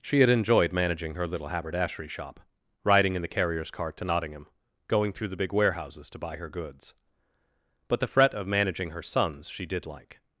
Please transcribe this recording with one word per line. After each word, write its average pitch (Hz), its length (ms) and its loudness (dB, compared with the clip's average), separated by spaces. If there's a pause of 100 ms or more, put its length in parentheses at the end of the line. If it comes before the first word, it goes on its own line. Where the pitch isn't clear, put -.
She 143 200 2
had 123 80 8
enjoyed 110 440 4
managing 85 420 0
her 85 120 -2
little 80 220 -6
haberdashery 85 580 -4
shop, - 320 -10 (440)
riding 98 320 6
in 90 60 -2
the 85 60 -4
carrier's 85 420 -2
cart 80 280 -6
to - 80 -6
Nottingham, 80 420 -2 (400)
going 104 260 0
through 110 140 -6
the 92 100 -6
big 95 160 -2
warehouses 82 560 0
to - 100 -14
buy 78 180 -6
her 80 120 -8
goods. 73 440 -8 (960)
But 120 120 0
the 123 80 0
fret 135 260 4
of 101 140 -4
managing 98 440 0
her 82 120 -10
sons 78 460 -2
she - 160 -8
did 90 200 -6
like. - 360 -14 (180)